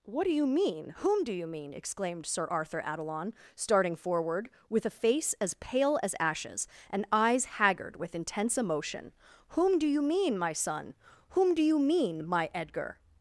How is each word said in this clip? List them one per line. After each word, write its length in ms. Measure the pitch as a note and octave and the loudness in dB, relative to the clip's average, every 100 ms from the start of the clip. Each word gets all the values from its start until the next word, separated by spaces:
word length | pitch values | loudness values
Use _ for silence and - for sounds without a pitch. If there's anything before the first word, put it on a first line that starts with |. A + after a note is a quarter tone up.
"What 200 | - B3 | -6 -2
do 100 | G4 | 0
you 140 | D4+ C#4+ | 2 2
mean? 480 | C#4+ F#4+ D#3 - - | 2 0 -2 -10 -4
whom 260 | F4+ G#4 A#3+ | 0 2 0
do 60 | |
you 140 | F#3 E3 | -4 -4
mean?" 280 | D#3+ C#3+ | -8 -10
exclaimed 520 | - - - F#3 F3 D#3 | -10 -10 -4 -4 -4 -6
Sir 220 | - D#3+ | -4 -2
Arthur 360 | E3 D#3 E3 - | -2 -2 -6 -4
Adelon, 480 | D#3 D#3 D#3 F#3 - - - | -6 -6 -4 -6 -8 -20 -12
starting 400 | - G3+ F3+ E3 | 4 4 4 -2
forward, 520 | F3+ E3+ E3 F3 A#3 _ _ | 0 0 0 -4 -6 _ _
with 160 | A3 G#3+ | 0 0
a 60 | |
face 420 | - A3+ C#4+ - - | 0 2 2 0 -2
as 140 | F#3 - | -4 -4
pale 420 | - B3+ C#4 D4+ | -4 0 2 2
as 100 | F#3+ - | -2 0
ashes, 480 | D#3+ D#3 - - - - - | -2 -2 -8 -10 -10 -12 -6
and 160 | G3+ G#3 | -4 0
eyes 360 | G#3+ A3+ B3+ - - | 4 4 2 0 2
haggard 400 | G3+ F#3 - - | 2 2 -6 -8
with 180 | E3+ | -8
intense 440 | E3+ E3 - A3+ C4 | -6 -4 -2 -2 0
emotion. 540 | G#3 D3+ - - - _ - - _ - | 0 -2 -4 -10 -14 _ -20 -20 _ 2
"Whom 220 | F#4 F4+ | 4 4
do 80 | D4+ | 2
you 160 | D4 | 2
mean, 340 | C#4+ F4+ F#4 G3 | 2 2 2 0
my 160 | E3+ | -2
son? 400 | D#3 - D3+ - - - - _ | -2 -4 -4 -8 -18 -20 -20 _
Whom 240 | F4+ F#4+ | 2 4
do 80 | D#4+ | 4
you 160 | D#4 D#4 | 4 4
mean, 480 | C#4 F4 A3 D#3+ D#3+ | 4 2 2 -2 -2
my 240 | F3 D#3+ | -2 0
Edgar?" 460 | F3 D#3+ D#3+ - - _ _ | -4 -6 -6 -8 -12 _ _